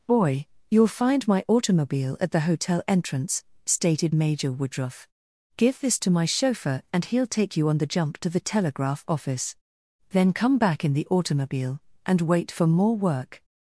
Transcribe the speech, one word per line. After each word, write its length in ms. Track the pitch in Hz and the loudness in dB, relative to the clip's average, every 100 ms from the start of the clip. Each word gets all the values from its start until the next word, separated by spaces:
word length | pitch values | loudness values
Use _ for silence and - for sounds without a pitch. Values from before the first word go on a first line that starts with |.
| - | 2
"Boy, 400 | 240 165 135 - - _ | 2 2 0 -6 -20 _
you'll 180 | 214 220 | 4 4
find 400 | - 247 277 220 | 2 0 2 2
my 160 | 190 - | 0 2
automobile 680 | 233 - 175 143 139 131 - | 0 4 2 2 -2 -4 -4
at 120 | 180 | -2
the 100 | 170 | 0
hotel 400 | 156 160 - 175 - | 0 -2 0 -2 0
entrance," 560 | 190 - 135 151 - _ - | 0 0 -6 -4 -6 _ -12
stated 500 | - - 175 156 165 | -4 0 0 0 0
Major 380 | 156 156 147 143 | 0 0 0 -4
Woodruff. 580 | 127 135 139 127 - - _ _ _ _ - | -4 -6 -4 -8 -10 -20 _ _ _ _ 0
"Give 220 | 233 269 | 0 2
this 180 | 269 - | -4 -2
to 100 | 196 | 2
my 140 | 170 | 2
chauffeur, 580 | 165 - 269 226 147 131 _ | 0 0 -2 -2 -4 -4 _
and 120 | 180 | -4
he'll 220 | - 247 254 | 0 -2 0
take 300 | - 202 165 | -2 -2 0
you 120 | 151 | 0
on 100 | 151 | 0
the 80 | 151 | 0
jump 340 | 180 151 - | -2 -2 -4
to 100 | 175 | -4
the 100 | 170 | -4
telegraph 640 | - 220 170 - 135 143 - | -2 -2 -2 -2 -4 -4 -4
office. 480 | 160 - 127 - - _ _ _ _ _ | -4 -4 -6 -6 -12 _ _ _ _ _
Then 220 | 190 185 | 2 2
come 240 | 175 240 269 | 2 2 4
back 260 | 208 151 | 2 2
in 100 | 156 | 0
the 140 | 139 - | -2 0
automobile, 720 | 185 170 143 135 135 127 139 _ - - | -2 0 -2 -2 -4 -4 -8 _ -10 0
and 160 | 185 | 0
wait 300 | 165 175 170 | 2 0 0
for 160 | - 165 | 0 2
more 280 | 165 208 226 | 4 2 2
work." 460 | 190 135 135 - _ _ | 0 -2 -6 -16 _ _